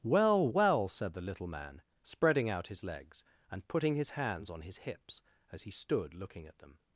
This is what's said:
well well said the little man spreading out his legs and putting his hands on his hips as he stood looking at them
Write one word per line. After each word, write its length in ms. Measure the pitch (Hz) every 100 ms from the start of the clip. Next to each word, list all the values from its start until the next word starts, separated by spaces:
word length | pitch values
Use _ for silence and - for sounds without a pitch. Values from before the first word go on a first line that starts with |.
well 440 | 113 175 220 208 139
well 400 | 160 208 139 98
said 260 | - 98
the 80 | 80
little 260 | 90 92 90
man 340 | 76 73 73 _ _
spreading 460 | - - 165 139 113
out 180 | 92 -
his 160 | 104
legs 400 | 95 76 69 - _ _ _
and 180 | 95 -
putting 280 | 165 156
his 160 | 147 147
hands 380 | - 127 95 101
on 120 | 82
his 160 | 78 -
hips 440 | - - - - _ _ _
as 120 | -
he 80 | -
stood 420 | - - 131 76
looking 340 | 82 95 87 78
at 120 | _
them 200 | 71 73 _